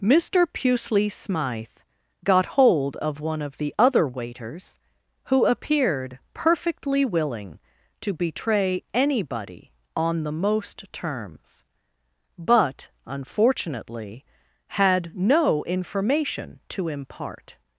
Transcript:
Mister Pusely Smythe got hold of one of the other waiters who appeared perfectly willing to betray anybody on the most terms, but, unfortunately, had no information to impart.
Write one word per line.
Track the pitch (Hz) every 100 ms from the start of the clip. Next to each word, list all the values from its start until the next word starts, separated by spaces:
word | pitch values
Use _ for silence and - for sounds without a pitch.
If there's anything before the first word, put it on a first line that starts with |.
Mister | 190 311 - 359 349
Pusely | - 254 247 - 208 208
Smythe | - - 175 135 113 110 _ _ _ _ _
got | - 185 185 -
hold | 262 160 135
of | - 151 147
one | 156 156
of | 147 -
the | 147 -
other | 254 247 147
waiters | 123 120 120 117 160 - - _ _ _ _
who | - 262
appeared | 262 240 - 302 240 139 131 120 _
perfectly | - 330 339 339 - 285 277
willing | 269 170 151 113 101 - _ _ _ _
to | -
betray | 165 175 - - 208 190 185 _
anybody | 240 285 262 156 117 101 90 - _ _
on | - 165 165
the | 151
most | 156 202 214 - - -
terms, | - 165 131 101 78 - - _ _ _ _ _ _ _ -
but, | 165 233 143 - - _ -
unfortunately, | 139 131 - 233 - 175 123 - 117 104 117 _ _ _ _ _
had | - 196 185 170
no | 175 196 311 277 151
information | - 185 180 196 208 302 294 - 80 - _
to | - 170
impart. | 143 135 - 135 - - - _